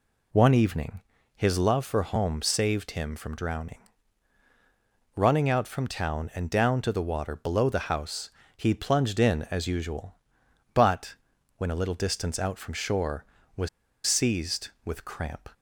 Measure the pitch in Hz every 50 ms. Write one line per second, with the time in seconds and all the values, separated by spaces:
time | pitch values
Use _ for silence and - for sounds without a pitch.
0 | _ _ _ _ _ _ - 104 113 135 135 120 113 98 87 85 71 - - 92
1 | _ _ _ _ _ _ _ _ 107 98 90 92 90 104 120 139 131 - - 110
2 | 90 - - 113 101 87 78 78 - - - - 107 107 107 104 - - - 87
3 | 78 76 78 - - 76 78 - 87 85 82 80 80 - - - _ _ _ _
4 | _ _ _ _ _ _ _ _ _ _ _ _ _ _ _ _ _ _ _ _
5 | _ _ _ - 95 117 143 156 147 135 127 127 117 - - - 131 113 - -
6 | 92 80 76 76 80 - - 92 87 82 - 107 113 123 127 127 - 117 101 98
7 | 85 85 82 76 76 78 76 - _ 85 87 101 123 135 113 87 - - 87 76
8 | 76 - - - - - _ _ _ _ _ _ - 113 104 - - - 139 143
9 | 139 110 101 104 117 117 87 76 - - - 90 82 90 90 85 80 85 76 71
10 | - - _ _ _ _ _ _ _ _ _ _ _ _ _ 123 117 98 90 -
11 | - - - _ _ _ _ _ _ _ _ _ 95 87 80 85 - 95 87 -
12 | 98 92 - - - 85 80 - 95 95 95 - - - 80 - - - 104 95
13 | 87 76 73 69 - _ _ _ _ _ _ - 90 82 _ _ _ _ _ _
14 | - - - - - 123 107 90 80 85 - - - - _ _ _ - - -
15 | - - - - 82 73 - - _ - - _